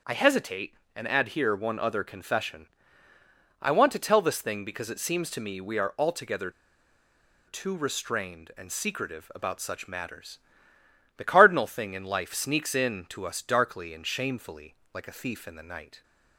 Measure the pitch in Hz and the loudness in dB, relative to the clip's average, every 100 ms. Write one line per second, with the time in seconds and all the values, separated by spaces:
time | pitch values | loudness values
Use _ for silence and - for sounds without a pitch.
0 | - - 277 269 - 92 101 _ _ - | -6 4 4 4 -2 -8 -10 _ _ -10
1 | 120 139 120 - 120 101 113 110 113 107 | 0 0 0 2 2 2 -2 -2 -2 -2
2 | 92 98 - 113 - 78 80 _ _ - | -6 -12 -2 -2 -2 -12 -20 _ _ -20
3 | - - - _ _ _ - 160 277 - | -20 -20 -20 _ _ _ 2 6 6 4
4 | - 214 160 - 117 104 101 - 110 110 | 4 6 6 0 -4 -4 -6 -8 -8 -6
5 | - 170 165 - 107 95 95 110 98 - | -2 -2 -2 -6 -6 -6 -4 0 0 2
6 | 156 170 120 98 92 - _ _ _ _ | 0 0 -4 -4 -4 -10 _ _ _ _
7 | _ _ _ _ _ - 190 185 139 - | _ _ _ _ _ -8 -6 -2 -2 -2
8 | - 113 92 85 80 - 92 - 214 - | -2 -2 -2 -12 -18 -18 -8 -4 -4 -4
9 | 92 80 - - 98 90 - 90 - 90 | -6 -8 -12 -6 -4 -4 -8 -8 -6 -6
10 | 82 78 - - _ _ _ _ _ _ | -8 -10 -18 -20 _ _ _ _ _ _
11 | _ - - 180 208 165 107 - 104 95 | _ -10 6 10 10 10 -2 -4 -6 -6
12 | 95 95 87 - - 147 - 135 127 98 | -2 -2 0 -4 0 0 0 0 0 -2
13 | 87 - 90 - - 123 120 95 85 80 | -10 -8 -6 -8 2 4 4 -2 -10 -8
14 | 80 - 131 127 - 78 76 _ _ 92 | -6 -4 -4 -4 -8 -14 -16 _ _ -12
15 | - - 127 107 - 82 80 85 78 - | -12 -8 -6 -6 -10 -14 -12 -12 -12 -20
16 | _ _ _ | _ _ _